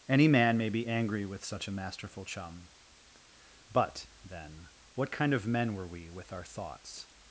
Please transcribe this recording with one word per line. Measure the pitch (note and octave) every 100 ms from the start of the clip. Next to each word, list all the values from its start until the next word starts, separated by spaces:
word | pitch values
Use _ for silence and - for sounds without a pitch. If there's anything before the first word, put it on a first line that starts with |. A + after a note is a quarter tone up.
| -
Any | C3+ D#3
man | C3+ A#2 A#2
may | A2
be | A2 A2+
angry | A#2 A2+ G#2
with | G2 G2
such | - G2+ -
a |
masterful | G2 F#2+ - G#2 -
chum. | F#2+ - E2+ E2+ F2 - - - - - - - - - -
But, | B2+ F2 - - -
then, | - F2 D#2 D#2+ F2 - -
what | - C3+
kind | - D3
of | C3+ G2+
men | A#2+ A#2
were | G2+ F2+
we | F2 E2
with | F2 -
our | F#2
thoughts! | - - F2 C2 - - - - -